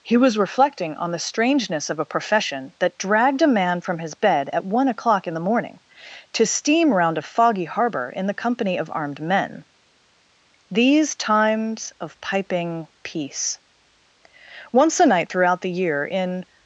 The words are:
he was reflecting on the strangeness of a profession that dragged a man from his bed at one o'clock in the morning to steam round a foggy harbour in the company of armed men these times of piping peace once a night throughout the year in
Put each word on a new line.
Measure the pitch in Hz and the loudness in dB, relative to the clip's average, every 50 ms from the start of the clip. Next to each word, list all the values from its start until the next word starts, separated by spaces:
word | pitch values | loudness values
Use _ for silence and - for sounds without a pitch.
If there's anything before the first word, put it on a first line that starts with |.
| _ | _
he | - 226 | 2 4
was | 240 262 262 208 | 4 4 4 4
reflecting | 214 196 - - - 262 285 - - 180 160 151 | 2 -2 0 4 2 2 2 2 -6 -8 -8 -6
on | - - 170 | -6 -6 -6
the | 170 160 - | -6 -6 -8
strangeness | - - - 226 254 285 285 214 - 175 147 - - | -6 -2 0 2 2 2 2 0 -2 -4 -4 -4 -6
of | 160 151 | -4 -6
a | 147 _ | -6 _
profession | - 160 - - 208 214 - - 160 135 131 - _ _ | -4 -6 -2 0 0 0 0 -2 -6 -8 -10 -12 _ _
that | 180 180 _ | -2 -2 _
dragged | - - 190 208 214 240 269 277 269 330 | -4 -2 0 2 4 4 2 4 4 2
a | 302 247 | 4 4
man | 202 180 180 180 175 | 2 2 0 -2 -2
from | - - 180 165 | -4 -6 -6 -6
his | 170 156 147 | -6 -10 -6
bed | _ - 208 175 143 139 - | _ 2 2 2 2 0 -2
at | - 170 - | -4 -6 -4
one | 190 196 247 269 | 0 0 0 2
o'clock | 269 220 - - 233 214 185 - | 0 -2 0 0 2 2 2 0
in | 180 165 | -4 -6
the | 165 170 | -4 -2
morning | 190 233 233 151 - - - _ _ _ - - - - - - _ - | 0 0 0 -2 -4 -12 -20 _ _ _ -20 -20 -20 -20 -20 -20 _ 0
to | - 226 | 0 0
steam | 208 - - - 285 302 330 339 302 | 0 0 -2 0 2 2 4 4 2
round | 214 180 170 165 165 156 | 2 2 2 0 0 -4
a | 151 | -8
foggy | - - - 233 233 226 190 170 | -4 0 2 2 4 2 0 -6
harbour | 147 - 202 233 240 175 139 123 127 | -6 -2 -2 -2 0 0 -4 -6 -6
in | - - 190 | -6 -4 -4
the | 202 202 | -4 -4
company | - - 240 247 - 233 285 269 120 | -4 -4 -4 -2 -2 -2 -4 -2 -4
of | - 160 | -4 -6
armed | - 160 151 143 143 135 | -6 -6 -6 -6 -6 -8
men | 151 165 190 190 131 - - - 156 _ _ _ _ _ _ _ _ _ _ _ _ _ _ _ _ _ _ _ _ _ | -4 -2 0 0 -2 -4 -8 -16 -20 _ _ _ _ _ _ _ _ _ _ _ _ _ _ _ _ _ _ _ _ _
these | 185 214 240 262 285 302 311 285 - | 0 2 4 4 4 4 2 0 -4
times | - - - 214 214 214 220 220 220 220 226 226 - - - _ _ | -8 -2 0 2 2 4 2 0 0 -2 -6 -6 -8 -12 -16 _ _
of | 175 151 - _ | -12 -12 -12 _
piping | - - - 196 190 _ 190 175 170 170 165 165 156 _ _ _ _ | -10 -4 -4 -4 -4 _ -4 -4 -4 -4 -6 -8 -10 _ _ _ _
peace | - - 170 143 135 - - - - - _ _ _ _ _ _ _ _ _ _ _ _ _ _ _ _ - - - - - - - | -10 -8 -8 -8 -6 -8 -6 -6 -6 -8 _ _ _ _ _ _ _ _ _ _ _ _ _ _ _ _ -20 -20 -20 -20 -20 -14 2
once | - 247 302 320 - - | 4 4 4 4 4 4
a | 359 | 4
night | 277 196 175 170 - | 6 6 2 0 -2
throughout | - 185 180 180 180 180 - | 0 2 2 2 2 0 -2
the | 185 | -4
year | 175 180 185 170 147 143 147 | -2 -2 0 0 0 -2 -2
in | - - 190 185 180 180 185 180 _ _ _ _ | -2 -2 -4 -2 -2 -4 -8 -10 _ _ _ _